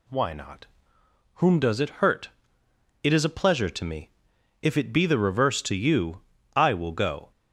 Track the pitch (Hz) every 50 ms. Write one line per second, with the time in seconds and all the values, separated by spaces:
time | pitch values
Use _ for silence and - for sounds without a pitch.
0 | _ _ 131 131 117 85 78 73 69 71 - - - _ _ _ _ _ _ _
1 | _ _ _ _ _ _ _ - 170 185 180 160 135 120 107 110 147 - - -
2 | 202 180 - - - - _ _ _ _ _ _ _ _ _ _ _ _ _ _
3 | - 147 151 160 151 160 - - - 190 175 131 107 85 - - 90 82 80 78
4 | 78 _ _ _ _ _ _ _ _ _ _ _ - 156 - 151 127 113 113 160
5 | 180 170 156 117 104 98 92 110 135 143 - - - - 104 92 107 151 165 120
6 | 85 82 87 - _ _ _ _ _ _ _ 135 156 151 110 87 85 85 80 -
7 | 104 87 73 69 - _ _ _ _ _